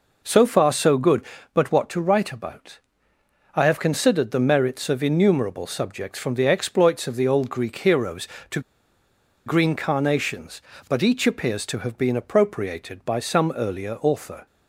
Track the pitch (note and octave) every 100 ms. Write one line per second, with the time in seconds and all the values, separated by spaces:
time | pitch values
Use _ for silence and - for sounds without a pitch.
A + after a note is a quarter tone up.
0 | _ _ - G#3+ A#3+ G3 D3+ C3+ D#3+ C3+
1 | E3+ B2+ - - - - D3 D3+ - F3+
2 | E3+ G#3 G3 A#2 E2+ - - - _ _
3 | _ _ _ _ _ - D3 D#3 E3 D3+
4 | C4 F3+ A2+ C3 B2+ D3 B2+ B2+ - C3
5 | C#3+ D#3 G3+ D#3+ G#2 F2+ F2 - G#2+ -
6 | G2 - C#3 B2 C3 F#3 - - E3+ E3+
7 | - B2 C3 C#3 B2+ B2 A#2 - F#3+ D#3+
8 | G#2 E2+ - - - D3+ - _ _ _
9 | _ _ _ _ - E3 D#3+ D#3 - C#3
10 | C#3+ C#3+ - F2+ D#2+ - _ - _ B2+
11 | G#3+ B3 B3 - C3 G#2 - A#2 B2 -
12 | B2+ B2 - G#3+ G#3 - F#2+ E2 - F#2
13 | - A#2 - E3+ D#3+ A#2+ G#2+ F#2 G2 A2
14 | D3 D3 - - - _